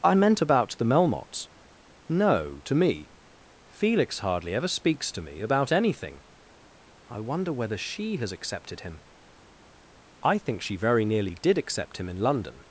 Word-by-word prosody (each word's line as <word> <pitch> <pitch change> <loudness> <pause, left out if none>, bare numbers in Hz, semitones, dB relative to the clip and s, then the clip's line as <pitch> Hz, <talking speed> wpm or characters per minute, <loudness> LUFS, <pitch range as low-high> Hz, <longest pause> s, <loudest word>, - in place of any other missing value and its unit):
"I - - +7
meant 205 +1 +6
about 135 -9 +3
the 115 - -1
Melmottes." 160 +9 +2 0.6
"No; 160 - +2
to - - -1
me. 75 0 +2 0.6
Felix 215 +1 +1
hardly 90 -3 -3
ever 185 - 0
speaks 165 -4 0
to - - -7
me 75 +2 -13
about 135 +4 +1
anything." 175 - 0 0.9
"I - - -11
wonder 160 - -3
whether 110 -5 -4
she 210 -1 -4
has 110 - -4
accepted 95 - -8
him." 80 -4 -13 1.2
"I 205 - +4
think 135 - -5
she 100 - -4
very 110 +2 +3
nearly 105 -4 -1
did - - +3
accept - - -3
him 90 -1 -7
in 90 +1 -9
London." 125 -1 -1
120 Hz, 155 wpm, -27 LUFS, -, 1.2 s, I